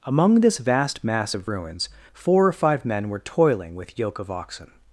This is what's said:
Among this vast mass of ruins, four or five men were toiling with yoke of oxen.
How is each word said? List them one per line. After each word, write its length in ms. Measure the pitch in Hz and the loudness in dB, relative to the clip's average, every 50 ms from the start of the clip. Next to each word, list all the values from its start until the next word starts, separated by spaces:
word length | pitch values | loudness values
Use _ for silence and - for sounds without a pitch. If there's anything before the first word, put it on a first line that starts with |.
| _ | _
Among 380 | 131 135 151 170 202 226 233 | 0 2 2 4 6 4 6
this 160 | 214 156 - | 4 4 2
vast 460 | - 117 123 123 131 143 135 - - - | 2 -2 0 0 0 0 -2 -6 -6 -4
mass 320 | 117 113 113 107 - | -2 -2 -2 -2 -4
of 180 | - 101 95 110 | -6 -8 -6 -6
ruins, 400 | 104 95 85 80 82 90 - - - - - - | -8 -8 -8 -10 -10 -10 -10 -12 -12 -20 -20 -20
four 360 | _ - - 175 185 190 190 | _ -6 0 2 4 4 4
or 40 | 190 | 4
five 320 | 175 - - 151 151 131 - | 2 2 2 2 2 0 -2
men 260 | 120 107 104 104 104 | -2 -2 -2 -4 -6
were 100 | 104 104 | -8 -10
toiling 560 | _ - - - 165 151 123 95 87 82 85 | _ -6 2 2 4 4 4 0 -4 -10 -12
with 220 | 90 90 - - | -12 -14 -12 -6
yoke 200 | - 113 104 - | -4 -4 -4 -4
of 120 | - 101 95 | -8 -10 -8
oxen. 420 | 95 90 87 - - - 78 - _ _ _ _ | -8 -8 -8 -12 -14 -16 -18 -20 _ _ _ _